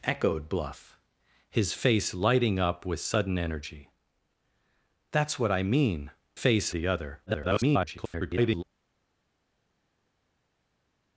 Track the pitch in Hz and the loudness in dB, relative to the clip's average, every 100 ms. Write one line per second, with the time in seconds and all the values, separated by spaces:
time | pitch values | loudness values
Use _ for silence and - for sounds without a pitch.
0 | - 139 107 80 76 92 71 - - _ | -4 0 0 0 -2 -4 -4 -8 -20 _
1 | _ _ _ _ _ 117 98 - 131 110 | _ _ _ _ _ 0 0 2 2 4
2 | - 90 104 127 117 95 90 85 92 82 | 0 0 2 4 2 2 2 0 -4 -4
3 | - 110 95 92 85 78 - 76 69 _ | 0 0 0 -2 -2 -4 -8 -14 -18 _
4 | _ _ _ _ _ _ _ _ _ _ | _ _ _ _ _ _ _ _ _ _
5 | _ 151 147 - 110 95 95 135 131 80 | _ -2 -2 0 0 2 2 2 2 0
6 | 71 - _ - 131 110 - 85 87 87 | -6 -16 _ 0 2 2 2 -2 0 -2
7 | 76 71 - 80 78 101 131 127 85 - | -4 -12 -6 -4 0 0 2 2 0 -6
8 | - 85 82 90 113 85 - _ _ _ | -8 -6 -2 0 2 0 -4 _ _ _
9 | _ _ _ _ _ _ _ _ _ _ | _ _ _ _ _ _ _ _ _ _
10 | _ _ _ _ _ _ _ _ _ _ | _ _ _ _ _ _ _ _ _ _
11 | _ | _